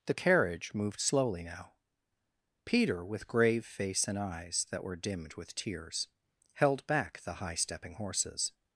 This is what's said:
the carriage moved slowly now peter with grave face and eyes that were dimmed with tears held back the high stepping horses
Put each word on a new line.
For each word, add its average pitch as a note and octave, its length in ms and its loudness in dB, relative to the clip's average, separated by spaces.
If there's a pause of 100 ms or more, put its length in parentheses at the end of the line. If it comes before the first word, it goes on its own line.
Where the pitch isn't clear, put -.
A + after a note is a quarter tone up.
the D3+ 80 0
carriage G#2+ 600 2
moved G#2 260 -2
slowly A#2+ 440 2
now F2 300 -12 (920)
peter D3 380 4
with G#2 240 -6
grave A#2 380 6
face - 420 0
and G2+ 100 0
eyes F2 540 -2
that - 120 -6
were F#2 120 -4
dimmed E2+ 400 -6
with - 200 -12
tears E2 520 -4 (460)
held C#3 340 2
back - 340 -2
the F2 140 -6
high F2 200 -6
stepping - 380 -4
horses - 600 -2 (220)